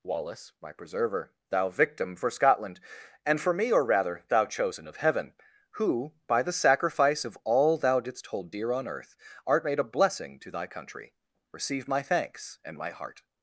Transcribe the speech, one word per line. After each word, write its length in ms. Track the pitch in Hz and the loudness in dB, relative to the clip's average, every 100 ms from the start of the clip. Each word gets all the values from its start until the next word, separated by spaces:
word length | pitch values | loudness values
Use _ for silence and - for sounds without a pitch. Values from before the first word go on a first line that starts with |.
"Wallace, 500 | 90 82 76 - - _ | -2 -4 -4 -10 -16 _
my 120 | 78 | -16
preserver; 600 | 76 82 90 113 98 76 _ _ | -14 -8 -2 0 0 -6 _ _
thou 180 | 95 95 | 0 0
victim 460 | 92 156 - 92 | 2 0 2 -6
for 160 | 90 123 | -2 -4
Scotland, 480 | - 139 - 104 90 - - - _ | 4 4 4 0 -12 -18 -20 -20 _
and 160 | - 151 | -2 0
for 140 | 185 | 2
me 180 | 175 240 | 0 2
or 140 | 196 | 2
rather, 400 | 123 101 90 87 _ | 4 4 2 -4 _
thou 180 | 113 104 | 2 2
chosen 400 | - 101 85 78 | 0 -2 -4 -14
of 80 | |
Heaven; 380 | - 156 120 76 _ _ _ _ | 0 0 0 -6 _ _ _ _
who, 420 | - 214 120 151 _ | -2 0 0 -4 _
by 160 | - 120 | 0 2
the 100 | 151 | 2
sacrifice 720 | 170 156 139 170 - 143 147 | 2 4 4 2 2 2 2
of 140 | 120 101 | -6 -8
all 340 | 110 123 151 160 | 0 4 4 4
thou 220 | 131 131 | 2 2
didst 260 | 120 127 - | -2 -12 -8
hold 240 | 107 87 | -8 -6
dear 220 | 101 113 | -6 -4
on 160 | 127 120 | -4 -4
earth, 300 | 69 - _ - - | -10 -12 _ -20 -10
art 200 | - 151 | 0 2
made 160 | 160 143 | 2 -2
a 100 | 123 | -2
blessing 480 | 135 190 - 73 67 | 2 2 2 -12 -12
to 140 | 95 | -10
thy 160 | 85 90 | -8 -8
country! 460 | - 71 - 57 _ _ _ _ | -10 -14 -16 -18 _ _ _ _
receive 380 | - - 139 127 | -12 -6 -6 -2
my 120 | 139 | -2
thanks, 600 | 135 175 - - - - | 2 0 0 -10 -18 -14
and 140 | - 76 | -14 -8
my 140 | 82 | -10
heart." 320 | - 71 - _ _ | -8 -12 -12 _ _